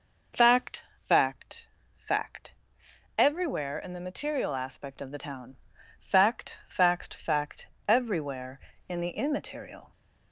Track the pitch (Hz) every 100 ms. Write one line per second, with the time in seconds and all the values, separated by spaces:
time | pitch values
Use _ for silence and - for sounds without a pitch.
0 | _ _ _ - 240 247 - - - _
1 | _ 165 135 - - - - _ _ _
2 | - 139 - - - - _ _ - -
3 | _ - 269 320 349 175 139 147 185 180
4 | 180 - 294 294 190 135 131 - 139 -
5 | 135 143 160 135 123 - - - - -
6 | - 190 208 247 - - - - 180 175
7 | - - - 147 147 - - _ - 247
8 | 240 175 143 131 127 131 - - - 175
9 | 175 - 285 262 - 123 104 90 - _
10 | _ _ _